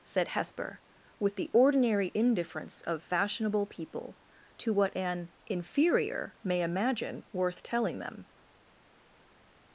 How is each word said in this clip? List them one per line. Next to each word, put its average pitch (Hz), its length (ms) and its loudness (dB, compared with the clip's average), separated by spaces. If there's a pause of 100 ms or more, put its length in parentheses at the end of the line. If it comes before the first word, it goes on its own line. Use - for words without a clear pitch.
said - 260 -2
Hesper, - 520 -6 (380)
with 202 160 0
the - 180 -4
ordinary 240 600 6
indifference 196 680 0
of 160 220 -4
fashionable 202 640 0
people - 500 -10 (400)
to - 160 0
what 196 220 2
an 180 360 -4 (160)
inferior 202 960 0
may 180 180 0
imagine 175 680 -2
worth 180 320 -2
telling 220 360 -2
them. - 300 -10 (1500)